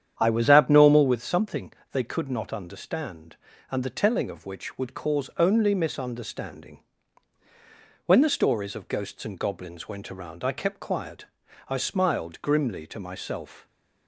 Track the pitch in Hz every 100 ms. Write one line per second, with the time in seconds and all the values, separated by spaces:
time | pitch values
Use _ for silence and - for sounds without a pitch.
0 | _ _ 117 113 117 143 147 147 147 151
1 | 135 117 - 175 214 139 92 - _ 139
2 | 120 - 139 120 - 107 90 95 - 160
3 | 131 82 80 - _ - _ 131 127 -
4 | 208 226 107 87 98 95 - - 127 -
5 | 151 147 135 - 175 226 208 196 160 -
6 | 127 120 110 - 95 78 - 73 _ _
7 | _ _ _ _ _ _ - - - _
8 | - 120 302 - 160 113 101 107 - 110
9 | 101 - 113 95 104 95 90 87 - 101
10 | - 95 85 82 127 135 196 - - 165
11 | 82 85 - _ _ - - 135 - 165
12 | 185 113 85 85 - 151 135 90 80 110
13 | 90 92 - 101 78 - _ _ _ _